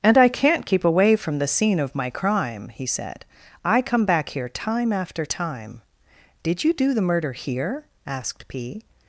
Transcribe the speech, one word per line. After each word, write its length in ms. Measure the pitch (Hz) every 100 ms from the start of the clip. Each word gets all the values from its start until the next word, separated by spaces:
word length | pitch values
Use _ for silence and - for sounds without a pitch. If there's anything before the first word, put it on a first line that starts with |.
"And 140 | 220 226
I 120 | 247
can't 360 | - 285 339
keep 180 | - 185
away 320 | 170 165 208
from 220 | 220 - 147
the 100 | 139
scene 320 | - 214 180
of 160 | 135
my 140 | 143 127
crime," 640 | - 190 208 127 110 107
he 120 | -
said. 400 | 131 - 104 - - _ - -
"I 180 | - 233
come 240 | 247 240
back 240 | 196 165 147
here 200 | 139 123
time 420 | - - 233 240
after 340 | 202 180 -
time" 580 | 151 - 170 127 107 110 _ _ _ _ _ _
"Did 220 | 160 175
you 100 | 302
do 200 | 339 262
the 80 | 240
murder 320 | 180 175 151
here?" 500 | 120 - 127 160 285 _ _ -
asked 400 | 135 - - -
P. 380 | 135 120 196 _ _